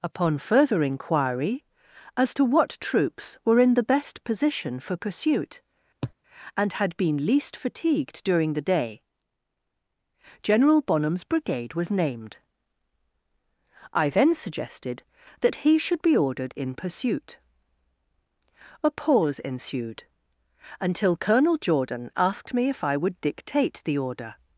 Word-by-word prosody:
Upon 170 -3 -1
further 230 - +4
inquiry 140 - -1 0.5
as 255 0 +2
to 280 - +3
what 285 +6 +3
troops - - -1
were 230 +1 +5
in 250 0 +7
the 245 0 +3
best 270 +5 0
position 235 - -2
for 180 +7 -6
pursuit, 215 - -2 1.0
and 200 -1 0
had 195 -5 -1
been 150 -6 0
least 285 +4 +1
fatigued 300 +3 -2
during 165 -5 +1
the 150 -1 -4
day, 145 - -1 1.4
General 280 +9 +5
Bonham's 155 - 0
brigade 165 - -3
was 170 0 -3
named. 135 - -3 1.5
I 155 - +2
then 285 - +5
suggested 310 - -7 0.4
that 485 -10 0
he 315 +1 +7
should 340 +1 0
be 330 -2 +4
ordered 130 -2 -1
in 130 -2 -6
pursuit; 185 - -4 1.4
a 305 - +4
pause 250 - +2
ensued, 125 -3 -6 0.8
until 180 -1 +1
Colonel 260 - +3
Jordan 130 - -1
asked 190 +7 0
me 250 +2 +1
if 275 - -4
I 140 0 +1
would 185 +3 -2
dictate 270 - -2
the 150 -3 -2
order. 125 -4 -6
185 Hz, 125 wpm, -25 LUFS, -, 1.5 s, in